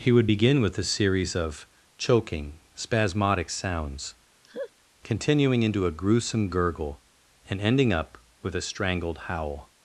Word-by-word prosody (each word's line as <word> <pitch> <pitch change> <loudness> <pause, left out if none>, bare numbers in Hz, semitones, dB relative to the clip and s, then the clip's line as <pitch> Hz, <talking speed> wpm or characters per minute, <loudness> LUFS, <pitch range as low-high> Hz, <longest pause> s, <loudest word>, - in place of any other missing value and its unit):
He 125 - +3
would 120 -2 +6
begin 115 +6 +5
with 95 -2 0
a 100 - -2
series 95 -3 +1
of 80 -4 -5 0.3
choking, 80 -11 0
spasmodic 100 -5 0
sounds, 75 -7 -5 0.9
continuing 130 +1 +2
into 105 -4 +1
a - - -2
gruesome 105 +4 +1
gurgle, 85 -5 -2 0.5
and 100 - -4
ending 115 +2 +3
up 80 -2 -4 0.2
with - - -6
a - - -2
strangled 85 -3 -3
howl. 80 -4 -7
95 Hz, 135 wpm, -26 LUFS, 85-110 Hz, 0.9 s, would